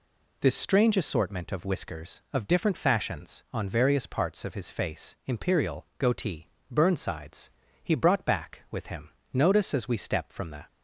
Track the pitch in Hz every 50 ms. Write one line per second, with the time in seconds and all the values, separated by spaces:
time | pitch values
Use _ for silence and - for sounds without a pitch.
0 | _ _ _ _ _ _ _ _ - 135 - - - - - 196 220 233 202 196
1 | - - - 123 101 - 101 90 85 - 101 90 - 98 95 - - - 90 80
2 | 80 - - - _ _ - 127 104 - 175 175 - 214 185 - - 139 120 104
3 | - - 90 73 90 - - - _ _ - 117 101 95 101 117 127 139 143 139
4 | - - - - 92 82 - - - 98 - 104 92 - - - 98 82 78 -
5 | - - - _ _ - 123 - - 180 185 160 110 85 73 - - _ _ _
6 | - 123 120 - - 110 82 78 - _ _ _ _ _ 120 127 160 190 180 -
7 | - - 82 76 73 71 - - - - _ _ _ _ _ _ _ - 165 123
8 | 104 170 196 - - - 107 82 76 - - - - _ - 95 - - 95 76
9 | 73 - _ _ _ _ - 127 139 180 196 208 202 - - 131 - - 120 107
10 | - - - 87 - _ - - 95 82 76 73 73 _ _ _